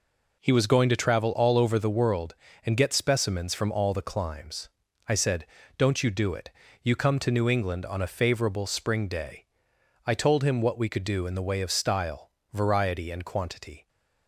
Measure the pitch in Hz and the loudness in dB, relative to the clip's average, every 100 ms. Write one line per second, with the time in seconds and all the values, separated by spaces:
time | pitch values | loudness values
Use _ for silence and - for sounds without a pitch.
0 | _ _ _ _ - 123 107 127 127 120 | _ _ _ _ 4 4 6 4 4 2
1 | - 113 110 113 120 120 120 110 107 104 | 2 2 0 2 4 4 4 2 0 0
2 | 117 92 85 - - - - 113 139 - | 0 0 -4 -14 -20 -8 -2 2 2 2
3 | - 135 - 90 87 - 104 104 101 98 | 0 0 0 -2 -4 -2 -2 0 0 -2
4 | - 107 82 73 78 - - _ _ _ | -4 -6 -6 -8 -12 -14 -14 _ _ _
5 | - 107 110 87 - - - - 131 135 | -4 0 0 -2 -6 -20 -20 0 2 2
6 | 123 98 104 82 - _ - _ 120 120 | 0 0 -2 -2 -12 _ -20 _ -2 2
7 | 139 139 - 120 117 123 95 90 90 95 | 2 2 0 2 2 0 0 -4 -6 -4
8 | 90 - 120 113 113 101 98 - - 110 | -4 0 0 2 0 -2 -4 -4 -2 -2
9 | 101 87 71 - _ _ _ _ _ _ | -2 -4 -8 -12 _ _ _ _ _ _
10 | - 117 147 151 139 123 117 117 110 110 | -4 0 2 2 2 2 0 0 -2 -2
11 | 95 98 90 92 92 98 92 - - 98 | -2 -2 -2 -4 -2 -2 -2 -2 0 0
12 | 85 71 - _ _ 101 104 101 98 87 | -2 -6 -16 _ _ -2 2 2 2 -2
13 | 85 87 90 104 87 - - 78 _ _ | -6 -8 -6 -6 -6 -10 -16 -18 _ _
14 | _ _ | _ _